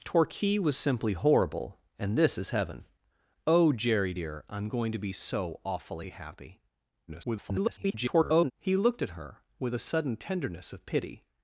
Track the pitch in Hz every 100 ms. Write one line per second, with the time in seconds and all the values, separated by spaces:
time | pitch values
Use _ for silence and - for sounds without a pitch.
0 | - 175 160 - 202 208 165 139 - 123
1 | 113 90 139 135 87 82 65 - _ -
2 | 101 117 165 - 92 110 87 60 - _
3 | _ _ _ _ - 170 165 120 120 110
4 | 95 87 80 76 - 104 104 120 113 107
5 | 98 95 - 110 87 - 95 92 - 82
6 | 92 - 76 73 73 - _ _ _ _
7 | - 82 123 110 - 98 196 - 190 110
8 | 120 165 156 160 156 _ - 190 220 240
9 | 127 82 73 - _ _ 123 120 - 160
10 | 147 113 - 185 135 87 - - - 147
11 | 80 - _ _